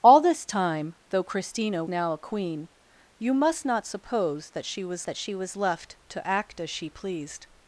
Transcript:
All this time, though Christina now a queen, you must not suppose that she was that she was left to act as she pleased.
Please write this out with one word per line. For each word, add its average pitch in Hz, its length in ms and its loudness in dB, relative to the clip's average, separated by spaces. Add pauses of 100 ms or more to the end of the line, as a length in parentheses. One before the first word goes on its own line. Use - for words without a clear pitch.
All 269 160 12
this 311 260 2
time, 165 500 -2 (140)
though 190 140 0
Christina 190 640 -4
now 175 240 -2
a 156 60 -2
queen, 170 520 -6 (480)
you 240 160 0
must 311 300 2
not 233 220 -2
suppose 175 640 -4
that 147 160 -8
she - 180 -8
was 180 240 -8
that 147 160 -8
she - 180 -8
was 185 220 -8
left 190 400 -2 (120)
to - 180 -10
act 190 340 -4
as 160 100 -8
she 156 200 -8
pleased. 165 560 -10 (220)